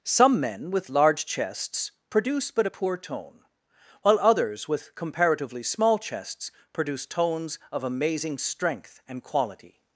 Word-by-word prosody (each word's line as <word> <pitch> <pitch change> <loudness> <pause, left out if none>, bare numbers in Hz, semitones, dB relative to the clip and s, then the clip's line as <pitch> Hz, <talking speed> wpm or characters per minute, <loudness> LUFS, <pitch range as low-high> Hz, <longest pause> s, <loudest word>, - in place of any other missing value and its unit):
Some 255 0 +7
men 175 - -4
with 190 -1 -2
large 155 +2 +4
chests - - -3 0.2
produce 255 +5 0
but 225 - +2
a 195 - -3
poor 185 -1 -2
tone, 180 - -11 0.6
while 210 +1 +7
others 200 - +3
with 150 -1 -4
comparatively 155 -7 0
small 220 - +3
chests 220 - -7 0.2
produce 145 -5 -3
tones 165 -2 -2
of - - -4
amazing 150 +3 -2
strength - - -3
and 125 -1 -9
quality. - - -4
160 Hz, 140 wpm, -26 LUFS, 145-210 Hz, 0.6 s, Some